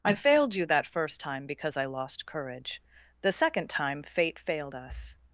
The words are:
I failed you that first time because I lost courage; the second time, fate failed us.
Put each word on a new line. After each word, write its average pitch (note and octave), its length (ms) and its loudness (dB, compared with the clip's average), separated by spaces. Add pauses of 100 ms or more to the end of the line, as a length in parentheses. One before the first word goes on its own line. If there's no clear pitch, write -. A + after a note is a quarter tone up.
I G#3 120 4
failed C#4+ 400 6
you F3+ 100 2
that D3+ 220 4
first D#3+ 340 -2
time C#3 240 -6
because C#3+ 320 -4
I C3+ 80 0
lost C3 400 -6
courage; C3 560 -8 (400)
the G3 100 4
second C4 380 0
time, C#3+ 320 -2
fate E3 380 0
failed D3 360 -4
us. B2+ 440 -12 (160)